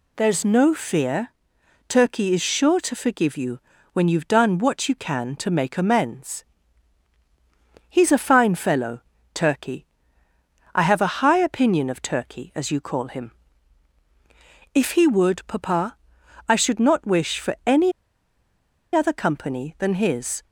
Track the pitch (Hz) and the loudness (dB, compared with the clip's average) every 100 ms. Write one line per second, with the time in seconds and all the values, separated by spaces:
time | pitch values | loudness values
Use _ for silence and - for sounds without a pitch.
0 | _ - 220 190 208 226 294 311 - 170 | _ -2 0 0 2 4 4 2 -2 -2
1 | 127 151 240 _ _ _ _ _ _ 247 | 0 -2 -6 _ _ _ _ _ _ 2
2 | 247 - 190 180 - - 285 359 - - | 2 0 0 0 -2 0 2 2 -2 -4
3 | 247 - 156 143 123 120 _ _ _ 185 | -6 -2 -4 -2 -8 -8 _ _ _ 0
4 | 175 165 - 220 233 180 254 - - 254 | 2 0 2 2 4 2 0 -2 -4 -4
5 | - 131 120 143 202 170 131 - 185 233 | -4 -6 -6 -6 -2 -2 -2 -2 0 0
6 | 127 127 - - _ _ _ _ _ _ | -2 -8 -14 -16 _ _ _ _ _ _
7 | _ _ _ _ _ _ _ - _ - | _ _ _ _ _ _ _ -20 _ 2
8 | 349 285 - 262 233 180 - 143 117 120 | 4 2 4 4 4 0 0 -2 -2 -8
9 | _ _ _ - 160 135 - 131 _ _ | _ _ _ -2 -2 -2 -10 -12 _ _
10 | _ _ _ _ _ _ _ - 170 202 | _ _ _ _ _ _ _ -2 2 2
11 | 196 - 277 349 349 - 247 170 131 127 | 0 2 2 4 0 0 2 2 0 -6
12 | - 139 120 - - - 139 143 - 139 | -4 -6 -6 -16 -12 -10 -4 -6 -4 -6
13 | 127 135 117 _ _ _ _ _ _ _ | -6 -10 -12 _ _ _ _ _ _ _
14 | _ _ _ _ _ _ _ 285 247 339 | _ _ _ _ _ _ _ -2 0 2
15 | 330 196 180 185 - 196 - 170 202 - | 4 4 2 0 -6 -10 -2 -2 -2 -10
16 | _ _ _ - - 220 - 226 240 320 | _ _ _ -12 -2 0 0 2 2 2
17 | 202 175 156 - - - - 285 359 - | 2 0 0 -6 -6 -4 2 4 2 -2
18 | _ _ _ _ _ _ _ _ _ 330 | _ _ _ _ _ _ _ _ _ 0
19 | 311 302 180 147 143 127 143 _ 196 185 | 0 -2 -2 -2 -6 -8 -10 _ -4 0
20 | 214 120 120 - _ | -2 -2 -6 -10 _